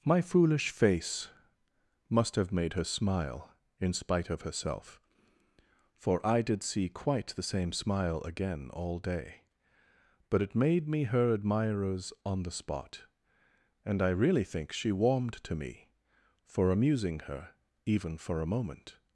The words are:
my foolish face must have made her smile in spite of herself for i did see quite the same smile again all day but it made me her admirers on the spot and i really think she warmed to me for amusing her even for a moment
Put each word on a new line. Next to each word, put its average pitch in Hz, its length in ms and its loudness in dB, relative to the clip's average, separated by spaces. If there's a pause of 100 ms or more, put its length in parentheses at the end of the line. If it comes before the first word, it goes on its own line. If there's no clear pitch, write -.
my 170 160 4
foolish 165 520 4
face - 580 2 (800)
must 113 260 2
have 92 160 2
made 85 220 0
her 87 100 0
smile 85 680 -2 (260)
in 92 140 0
spite 87 380 -2
of 80 100 -4
herself - 580 -8 (920)
for - 320 -2
i 113 160 2
did 110 220 -2
see 95 260 -2
quite - 380 -4
the - 160 -8
same 90 280 -2
smile 90 520 -2
again 82 480 -6
all 87 260 -6
day 87 460 -6 (880)
but 98 100 4
it 101 140 -4
made 151 320 4
me 151 160 0
her 123 280 4
admirers 104 800 0 (140)
on 95 160 0
the 87 80 -4
spot - 540 -8 (840)
and 101 160 0
i 92 80 4
really 113 340 4
think 80 280 -6
she - 200 -2
warmed 120 420 2 (100)
to - 120 -4
me 67 360 -10 (520)
for 92 280 2
amusing 104 500 2
her 71 320 -10 (320)
even 90 320 0
for 80 240 -4
a 80 60 -2
moment 98 500 -6 (180)